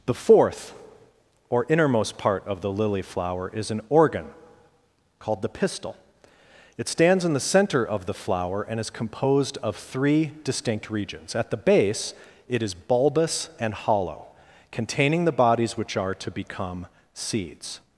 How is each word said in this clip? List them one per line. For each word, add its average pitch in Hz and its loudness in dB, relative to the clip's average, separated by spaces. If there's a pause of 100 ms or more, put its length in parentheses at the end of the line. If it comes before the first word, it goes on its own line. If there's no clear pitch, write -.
The 123 0
fourth - 4 (760)
or 120 0
innermost 139 2
part 98 0
of 98 -4
the 98 -2
lily 101 0
flower 90 -4
is 110 -6
an 110 -4
organ 143 4 (960)
called 107 -4
the 113 -4
pistil. - -6 (800)
It 120 -6
stands 175 4
in 170 0
the 135 0
center 185 2
of 95 -4
the 101 -4
flower 92 -2
and 113 -4
is 110 -6
composed 135 0
of 107 -2
three 147 0 (120)
distinct 113 -4
regions. 95 -6
At 113 -2
the 120 -2
base 117 2 (360)
it 120 0
is 98 -4
bulbous 139 0 (120)
and 107 -4
hollow, 95 -2 (440)
containing 143 0
the 165 2
bodies 117 2
which - -6
are 95 -2
to - -10
become 90 -8 (260)
seeds. - -8 (180)